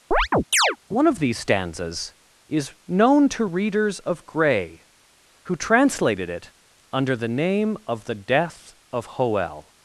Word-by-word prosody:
One 290 - +2
of 335 -8 +3
these 130 -6 0
stanzas 85 -4 -3 0.3
is 150 -2 -3
known 260 +10 +6
to 230 -3 -2
readers 210 +1 -1
of 175 -3 -5
Gray, 95 - 0 0.6
who 180 - -4
translated 225 - +2
it 85 0 -10 0.4
under 130 0 0
the 115 0 -4
name 195 - 0
of 115 -2 -5
'The 120 - -5
Death 145 - -2 0.2
of 120 -2 -5
Hoel.' 100 - -3
145 Hz, 130 wpm, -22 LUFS, -, 0.6 s, known